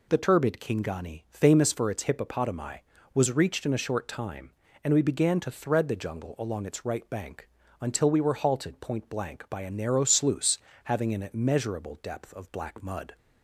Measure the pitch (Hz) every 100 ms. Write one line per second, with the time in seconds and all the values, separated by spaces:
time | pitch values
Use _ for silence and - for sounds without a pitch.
0 | _ 160 - 185 127 - - 110 104 95
1 | 87 80 _ - 147 151 143 - 113 95
2 | - 135 107 - 120 85 73 69 _ _
3 | _ 135 131 127 185 - 147 131 - 120
4 | - - 110 69 65 _ _ _ 147 151
5 | 147 135 165 180 131 - 139 156 156 104
6 | 87 80 82 87 113 110 95 - 120 117
7 | - 113 73 - - _ _ _ 123 -
8 | 151 156 147 143 147 131 - - - 117
9 | - 107 90 - - 98 95 104 110 131
10 | 139 - 143 101 - - _ - - 120
11 | 113 104 98 113 123 143 113 87 73 73
12 | 98 80 - 98 90 92 78 - 95 92
13 | 67 - _ _